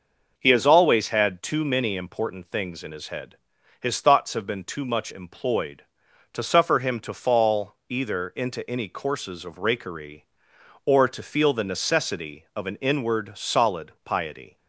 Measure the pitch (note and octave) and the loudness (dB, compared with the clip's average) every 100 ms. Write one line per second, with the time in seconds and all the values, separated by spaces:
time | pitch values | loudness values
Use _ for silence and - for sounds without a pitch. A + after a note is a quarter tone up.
0 | _ _ _ _ C3 B2 B2 E3 E3+ A#2 | _ _ _ _ 4 6 8 6 8 4
1 | - A2 G#2 F#2 - D#3 D3+ C3 A#2+ F#2+ | 2 2 2 0 -4 -2 0 0 -2 -4
2 | F2+ - A2 F#2 F2 A2 F#2 E2 E2 D#2 | -6 -6 -6 -6 -8 -6 -6 -8 -12 -12
3 | - D#2+ C2+ _ _ _ _ _ B2 - | -10 -10 -10 _ _ _ _ _ -6 2
4 | D3 A#2 - A#2 G2+ G2+ F2+ - C3 A#2 | 4 4 2 -6 -4 -8 -6 -6 -2 -4
5 | - F#2+ F2+ - B2+ A2 D#2 C#2+ _ _ | -4 -14 -14 -6 -2 0 -2 -10 _ _
6 | _ _ _ - A#2 E3+ E3 C#3 B2+ A#2+ | _ _ _ -8 2 2 4 0 0 -4
7 | - G2+ - A#2+ A2 G#2+ G2 _ _ B2 | -8 -4 2 4 4 0 -4 _ _ -6
8 | A#2+ F#2 F2+ - B2 A#2+ G#2+ B2 G2+ - | -4 -4 -6 -6 -6 -6 -6 -6 -6 -6
9 | C#3 C#3 - F2 F2 E2 G#2 B2 F#2+ E2 | -6 -4 -8 -10 -12 -4 -2 -2 -6 -12
10 | D2+ D2+ _ _ _ _ - - - C3+ | -14 -18 _ _ _ _ -20 -6 4 6
11 | B2+ - - D3+ D3+ A#2 G2 F#2 - D#3+ | 6 2 -6 0 2 2 -2 -4 0 0
12 | - F2 D#2 D2 _ A2 F#2+ G2+ C3 D3 | 0 -6 -8 -14 _ -8 -8 -4 -2 -2
13 | A#2 A2 G#2 G2+ - C#3 A2+ F2 D#2 _ | 0 -2 -4 -12 -2 2 2 0 -12 _
14 | - F#2+ D#2+ C2 A#1+ _ | -6 -4 -4 -10 -20 _